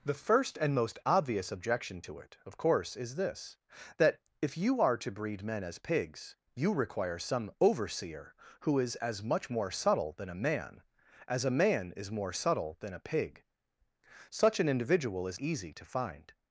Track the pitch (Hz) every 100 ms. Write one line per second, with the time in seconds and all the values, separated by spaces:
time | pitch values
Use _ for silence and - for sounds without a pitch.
0 | 143 139 - 240 262 - 151 135 113 -
1 | 131 185 139 104 - 95 113 117 - 92
2 | - 73 - - - - 160 131 87 107
3 | 120 139 190 - - - _ - - -
4 | 156 - _ _ 143 160 208 262 160 117
5 | 123 104 107 101 104 110 90 - - 160
6 | 82 - - - _ - 170 180 113 -
7 | 92 85 - 127 104 - 190 170 98 -
8 | 90 76 71 _ - - 156 139 123 -
9 | 120 101 110 175 - 117 95 - - 107
10 | 78 - 95 87 135 139 67 50 _ _
11 | _ - - 127 131 127 202 139 90 -
12 | 101 107 95 - 165 139 80 82 104 87
13 | - 160 90 - _ _ _ _ _ _
14 | _ - - - 220 220 160 131 117 180
15 | 127 92 92 90 147 147 85 71 90 127
16 | 117 73 - _ _